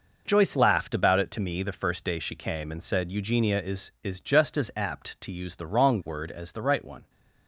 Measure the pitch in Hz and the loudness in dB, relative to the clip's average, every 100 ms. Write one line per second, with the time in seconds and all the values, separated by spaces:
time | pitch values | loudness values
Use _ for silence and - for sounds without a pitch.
0 | _ _ - 202 196 143 113 85 - 101 | _ _ 0 4 4 6 4 4 0 2
1 | 95 95 95 - 92 87 95 - 92 90 | 4 4 2 -2 -2 -2 -4 -2 -2 -2
2 | - 85 - 78 - 80 78 80 - 98 | -4 -4 -6 -6 -6 -4 -6 -6 0 0
3 | 90 101 98 120 110 101 87 98 - _ | 0 -4 0 0 2 0 -2 -6 -6 _
4 | 101 92 - 143 151 151 123 - 98 73 | -8 -6 4 4 4 0 -2 -2 -4 -4
5 | - - - 87 90 - 82 110 135 110 | -10 -8 -8 -6 -8 -8 -2 2 4 2
6 | 82 76 78 - 85 113 123 143 - - | -4 -6 -6 -8 -8 -4 -2 -2 -4 -16
7 | - _ _ _ | -18 _ _ _